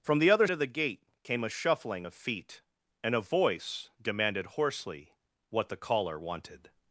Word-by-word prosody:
From 150 Hz, -, +3 dB
the 165 Hz, +6 st, +8 dB
other 215 Hz, 0 st, +8 dB
of 180 Hz, -, -1 dB
the 145 Hz, -, +2 dB
gate 145 Hz, +3 st, -2 dB, 0.2 s
came 120 Hz, -2 st, -1 dB
a 110 Hz, -, -2 dB
shuffling 110 Hz, -, -1 dB
of 85 Hz, -, -10 dB
feet, -, -, -6 dB, 0.4 s
and 115 Hz, +1 st, +1 dB
a 115 Hz, -, +2 dB
voice 95 Hz, -, 0 dB
demanded 105 Hz, -4 st, 0 dB
hoarsely 140 Hz, -, -3 dB, 0.3 s
what -, -, -1 dB
the -, -, -7 dB
caller -, -, -1 dB
wanted. -, -, -10 dB
120 Hz, 175 wpm, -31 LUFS, 105-150 Hz, 0.4 s, the